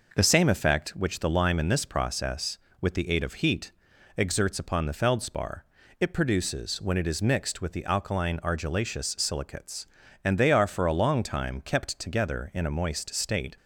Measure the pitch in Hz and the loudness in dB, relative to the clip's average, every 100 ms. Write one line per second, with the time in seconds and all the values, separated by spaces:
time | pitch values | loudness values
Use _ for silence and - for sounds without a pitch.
0 | _ - 101 160 170 95 78 76 - - | _ 2 4 6 6 4 4 2 -2 -4
1 | 92 - 82 85 90 85 78 123 - - | -4 0 0 4 4 2 2 0 0 -2
2 | 64 - 65 64 - - _ _ 92 90 | -2 -2 -4 -4 -6 -8 _ _ -2 0
3 | 82 85 69 - 160 95 - _ _ _ | 0 0 0 0 0 0 -6 _ _ _
4 | - - 92 - 98 - - 87 78 73 | -12 -2 0 2 0 -2 -4 -2 -2 0
5 | 120 123 - - - - _ _ - _ | 0 0 -4 -6 -6 -10 _ _ -20 _
6 | 175 - 143 98 - 69 55 - 101 90 | -2 0 2 2 0 -6 -6 -6 0 0
7 | 82 78 107 123 - - 87 85 - 98 | 0 0 2 2 -2 -6 -6 -6 -2 -2
8 | - 98 85 85 85 82 80 90 113 73 | 0 -2 -2 -2 -2 -2 -2 -2 -2 -6
9 | - - - 73 69 - - - - - | -6 -4 -4 -4 -6 -12 -12 -14 -14 -20
10 | - - 98 95 139 131 101 - 87 80 | -20 -4 0 4 6 6 4 2 2 4
11 | 120 143 - 71 64 67 - 139 - - | 2 2 0 -2 -4 -6 -2 -2 -2 -8
12 | 95 110 95 64 64 90 82 76 87 76 | -4 -2 -2 -4 -6 -4 -2 0 -2 -4
13 | - - - 104 65 - | -6 -6 -2 -2 -4 -12